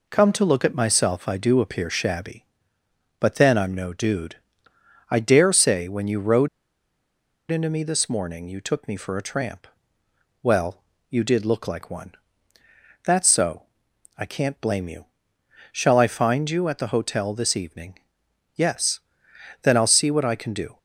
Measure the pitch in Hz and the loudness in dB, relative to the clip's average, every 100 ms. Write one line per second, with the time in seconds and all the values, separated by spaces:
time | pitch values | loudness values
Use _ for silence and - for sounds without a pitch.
0 | _ - 208 196 196 135 - - 113 - | _ 4 4 4 2 2 2 0 0 2
1 | 104 90 - 95 113 127 110 - 85 - | 0 -2 -4 -2 2 2 2 -4 -6 -4
2 | 101 87 98 - _ _ _ _ _ _ | -4 -4 -8 -16 _ _ _ _ _ _
3 | _ _ 110 - 139 113 95 92 90 85 | _ _ -2 4 4 4 0 -4 -8 -4
4 | 110 95 82 - _ _ _ _ _ _ | -2 -2 -6 -16 _ _ _ _ _ _
5 | _ 120 113 135 185 180 - 92 90 101 | _ -4 4 6 6 4 2 0 -4 -6
6 | 101 104 101 117 143 _ _ _ _ _ | -4 -2 2 2 2 _ _ _ _ _
7 | _ _ _ _ - 165 160 156 156 156 | _ _ _ _ -8 -4 -4 -4 -4 -4
8 | - 113 87 85 87 95 - - - 98 | -2 -4 -6 -10 -12 -12 -6 -6 -6 -10
9 | - 95 - 139 120 82 - _ _ _ | -6 -8 -6 -8 -8 -12 -20 _ _ _
10 | _ _ _ _ 127 101 85 - _ _ | _ _ _ _ 2 2 0 -10 _ _
11 | _ 120 113 120 107 113 - 85 - 82 | _ -2 2 0 0 -2 -4 -10 -10 -14
12 | 90 _ _ _ _ _ _ _ _ _ | -14 _ _ _ _ _ _ _ _ _
13 | - 180 - - 87 82 _ _ _ _ | 0 2 2 2 0 -4 _ _ _ _
14 | _ - 104 - 139 139 110 98 90 80 | _ -12 -10 -4 -6 -4 -4 -2 -4 -12
15 | - _ _ _ _ _ - - 143 123 | -18 _ _ _ _ _ -16 -2 4 6
16 | 117 - 117 127 151 170 175 143 120 120 | 4 2 0 0 -2 -2 -4 -4 -2 -2
17 | 107 113 101 107 113 107 87 - 90 92 | -2 -4 -4 -4 -4 -4 -6 -12 -16 -18
18 | _ _ _ _ _ - 165 - - - | _ _ _ _ _ -4 -2 -2 -4 -6
19 | _ _ _ - - - 143 120 110 - | _ _ _ -20 -20 0 2 4 4 2
20 | 151 151 131 113 120 101 80 - | 2 0 -2 -4 -6 -6 -8 -12